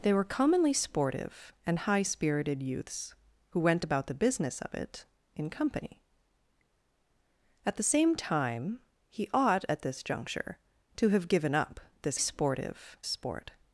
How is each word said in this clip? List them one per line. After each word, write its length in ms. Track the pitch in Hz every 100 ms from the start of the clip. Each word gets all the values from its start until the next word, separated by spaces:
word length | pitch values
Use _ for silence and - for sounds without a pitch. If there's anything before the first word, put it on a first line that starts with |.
They 120 | 208
were 100 | 196
commonly 500 | 196 - 277 359 311
sportive 800 | 277 - 151 135 - - - - _
and 140 | - 170
high 220 | - 202
spirited 600 | 190 - 156 147 147 139
youths, 500 | 131 127 - - - - _ _ _
who 100 | 180
went 260 | 165 170
about 240 | 160 139 -
the 80 |
business 460 | 139 240 254 139 -
of 120 | -
it 300 | - - - - _ _
in 160 | - 151
company. 520 | - 302 202 165 - _ _ _ _ _ _ _ _ _ _ _ _ _ _ _ _ -
At 100 | -
the 60 |
same 320 | 214 294 330
time, 680 | 320 - 151 127 117 147 240 _ _ _
he 200 | - 208
ought 320 | 262 262 190 -
at 140 | 151
this 200 | 135 135
juncture 560 | - - - - - - _ _ _ -
to 120 | 220
have 200 | 202 170
given 260 | 180 151
up 260 | 147 - - - _
this 160 | 147 -
sportive 800 | - - 147 131 - - - - -
sport. 460 | - 123 90 - - _